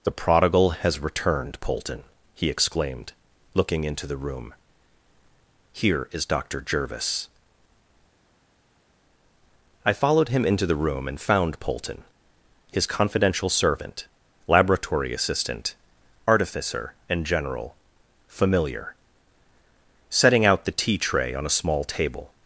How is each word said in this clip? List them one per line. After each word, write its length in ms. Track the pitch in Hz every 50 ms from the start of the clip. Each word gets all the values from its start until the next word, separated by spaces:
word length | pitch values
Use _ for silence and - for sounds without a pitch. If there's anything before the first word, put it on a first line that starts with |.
| _
"The 80 | 98
prodigal 600 | - - - 90 82 85 87 87 82 92 95 90
has 280 | 85 - - 87 78 73
returned, 600 | 71 78 - - - - 78 69 64 71 - -
Polton," 440 | - - 65 57 - - 65 - - _ _ _ _ _ _
he 160 | - 87 76
exclaimed, 640 | 71 - - - - 82 76 67 65 60 57 - _ _ _ _ _ _ _ _ _
looking 300 | 92 82 - 87 80 76
into 240 | 76 73 - -
the 100 | 71 71
room. 380 | 67 69 71 67 64 58 53 - _ _ _ _ _ _ _ _ _ _ _ _ _ _ _ _ _ _ _ _ _ _ _
"Here 380 | _ - - 104 82 69 64 -
is 140 | - 78 -
Doctor 340 | - 78 71 - - - 67
Jervis." 720 | 65 - - 73 69 67 - - - - - - - - _ _ _ _ _ _ _ _ _ _ _ _ _ _ _ _ _ _ _ _ _ _ _ _ _ _ _ _ _ _ _ _ _ _ _ _ _ _ _ _ _ _ _ _ _ _ _ _ _ _ _
I 100 | 104 101
followed 340 | - - 139 156 160 156
him 180 | - 120 135 120
into 220 | 87 101 95 98
the 80 | 82 80
room 320 | 73 78 78 69 67 67
and 120 | 67 69 71
found 400 | - - 107 98 90 82 - -
Polton 460 | - - 62 - - - - - - _ _ _ _ _ _ _ _ _ _ _ _ _
his 160 | - 98 -
confidential 640 | - - - 104 101 - 107 101 95 90 - - -
servant, 580 | - - - 82 71 - - - - - - _ _ _ _ _ _ _ _
laboratory 640 | - 85 90 95 95 95 - - - 82 73 67 64
assistant, 640 | 60 - - - 71 - - - 60 55 - - - _ _ _ _ _ _ _ _ _ _
artificer 680 | - 113 104 98 - - 73 - - - 58 55 - - _ _ -
and 160 | 87 85 80
general 500 | 76 85 80 71 67 64 60 57 60 - _ _ _ _ _ _ _ _ _ _
"familiar" 680 | _ - - 98 95 95 90 80 71 60 53 - - - _ _ _ _ _ _ _ _ _ _ _ _ _ _ _ _ _ _ _ _ _ _
setting 380 | _ - - - 127 127 117 110
out 180 | 101 95 - -
the 80 | 95
tea 260 | - - - - 107
tray 360 | 85 - - - 71 64 62 64
on 120 | 67 73
a 120 | 76 -
small 260 | - - 80 76 73 73
table. 500 | - - - 80 71 73 71 76 - _ _ _